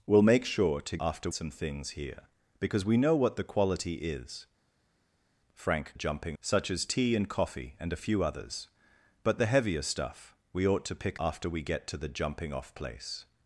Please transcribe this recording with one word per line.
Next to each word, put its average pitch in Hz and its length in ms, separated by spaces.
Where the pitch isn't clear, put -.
"We'll 104 160
make 120 220
sure 78 360
to - 180
after 82 340
some 78 180
things 71 400
here, - 360
because 98 240
we 113 140
know 151 180
what 123 220
the 98 80
quality 92 480
is," 69 520
Frank 78 420
jumping, 78 480
"such - 320
as 87 120
tea 123 300
and 101 160
coffee 69 480
and 82 140
a 85 100
few 104 220
others; - 440
but 110 160
the 113 80
heavier 104 360
stuff - 520
we 92 120
ought 98 200
to 90 100
pick - 240
after 82 320
we 82 100
get 76 280
to - 80
the 76 120
jumping 76 440
off 65 240
place. - 500